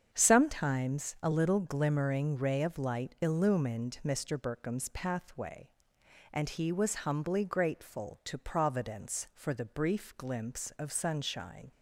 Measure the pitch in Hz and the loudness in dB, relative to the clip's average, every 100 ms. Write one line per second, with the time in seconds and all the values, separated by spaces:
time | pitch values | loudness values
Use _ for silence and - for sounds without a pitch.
0 | _ - - 233 311 - 147 131 127 143 | _ 2 8 8 8 2 0 2 0 -2
1 | - - 160 156 165 202 175 143 147 147 | -6 -2 0 4 4 2 2 2 2 4
2 | 139 135 147 139 135 135 160 156 131 120 | 2 2 0 2 2 2 0 -2 -2 -2
3 | 131 - 165 160 202 190 131 117 123 - | -4 -2 0 4 4 4 2 -2 -4 -4
4 | 151 135 - 143 123 117 123 123 - - | -2 -2 -2 -4 -4 -6 -4 -4 -6 -6
5 | 185 180 - - 92 - - _ _ _ | -4 -4 -6 -10 -10 -10 -20 _ _ _
6 | _ - - - 147 - 165 175 214 - | _ -20 -8 -4 -4 -2 -2 0 0 0
7 | 151 147 156 190 196 185 170 - - - | -2 0 0 0 0 2 0 0 -10 -10
8 | 104 - - 143 - 170 151 127 113 110 | -10 -10 -10 -10 -2 2 2 0 -4 -8
9 | 98 - - - - 120 110 - 156 208 | -8 -8 -8 -8 -4 -4 -6 -2 0 0
10 | - - 127 123 113 - - - 151 - | -4 -12 -6 -4 -4 -6 -10 -8 -6 -2
11 | 170 156 135 - 92 - 131 _ | -2 -2 -4 -8 -10 -14 -20 _